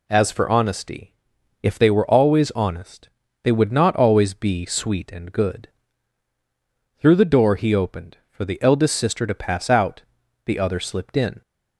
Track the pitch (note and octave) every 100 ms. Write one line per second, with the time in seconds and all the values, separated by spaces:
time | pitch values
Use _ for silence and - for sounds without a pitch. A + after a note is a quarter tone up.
0 | _ G#2+ G#2 - F#2 A#2 A2 F#2+ - -
1 | - _ _ _ _ _ A2 - A2+ G#2
2 | - A#2+ D3 D#3 D3 - G#2 E2+ F#2+ -
3 | _ _ _ _ B2+ A2+ G#2 C3 F3+ -
4 | A#2+ G#2+ G2+ F#2+ G#2 F2 F2 - A2+ F#2+
5 | - F2 F2 - G2+ - - _ _ _
6 | _ _ _ _ _ _ _ _ _ _
7 | D3 F3 G3 C#3 A2 G2+ A2 G#2 F2+ F2+
8 | F2 _ _ _ G2 F2+ B2+ C#3 D3+ -
9 | A2+ - A2+ G2 - F2 - B2 F#2+ -
10 | _ _ _ _ - - F#2 F2+ - F#2+
11 | - C#3+ A#2 - _ _ _